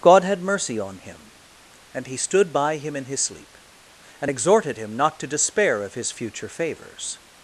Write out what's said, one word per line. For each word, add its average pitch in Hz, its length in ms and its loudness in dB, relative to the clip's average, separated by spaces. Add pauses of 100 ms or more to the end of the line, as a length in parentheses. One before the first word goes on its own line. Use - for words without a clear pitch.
God 185 220 10
had 190 180 -2
mercy 180 380 -2
on 95 180 -8
him, 90 340 -18 (600)
and 127 140 -10
He 131 100 -8
stood 185 360 2
by 147 240 0
him 147 180 -8
in 135 100 -6
his 135 180 -4
sleep, - 380 -8 (600)
and 143 100 -2
exhorted 143 480 2
him 110 200 -8
not 151 240 0
to 156 60 -8
despair 147 560 0
of 98 120 -8
His 120 160 -6
future 107 380 -10
favors. - 720 -8 (240)